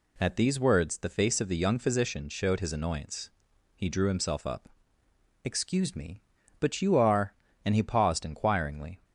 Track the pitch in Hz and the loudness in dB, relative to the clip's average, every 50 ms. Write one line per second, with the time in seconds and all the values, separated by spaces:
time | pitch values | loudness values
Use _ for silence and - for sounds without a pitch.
0 | _ _ _ - 95 87 - - 113 131 139 135 127 135 107 90 82 80 - - | _ _ _ -2 -2 -2 2 2 0 0 0 2 2 4 4 4 4 0 -4 -6
1 | - 85 - - 101 107 - - 113 92 90 82 87 95 113 123 - 135 120 123 | -8 -6 0 0 0 0 0 -2 -2 -2 0 0 2 0 0 0 0 -2 0 0
2 | 123 - - - 73 73 - - - 95 95 92 - 80 80 76 78 85 82 73 | -2 -2 -4 -8 -10 -10 -6 -2 0 0 0 0 -2 -6 -4 -4 -4 -4 -4 -6
3 | 69 - - - - - _ _ _ _ _ _ _ _ _ _ 95 87 78 92 | -8 -10 -12 -14 -14 -16 _ _ _ _ _ _ _ _ _ _ -6 -4 0 0
4 | 95 98 95 90 - 90 78 73 - - 62 - _ - - _ _ _ _ _ | 0 0 0 0 -2 -2 -4 -4 -4 -6 -6 -6 _ -20 -20 _ _ _ _ _
5 | _ _ _ _ _ _ _ _ _ 127 - - - - 180 185 190 - - 82 | _ _ _ _ _ _ _ _ _ -8 -6 -6 -6 -2 -2 -2 -2 -2 -4 -8
6 | 73 82 95 - _ _ _ _ _ _ _ _ - 143 - - 185 196 190 139 | -10 -10 -14 -16 _ _ _ _ _ _ _ _ -2 -2 0 -2 0 2 4 6
7 | 117 110 104 101 101 101 _ _ _ _ _ _ _ 101 104 110 104 - - 117 | 6 6 4 4 2 -2 _ _ _ _ _ _ _ 2 2 2 2 2 2 2
8 | 107 90 82 - - 82 76 - - 107 104 92 80 71 73 73 73 80 92 - | 2 4 2 0 -4 -8 -8 0 0 2 2 2 0 -2 -6 -8 -10 -12 -12 -16
9 | _ _ | _ _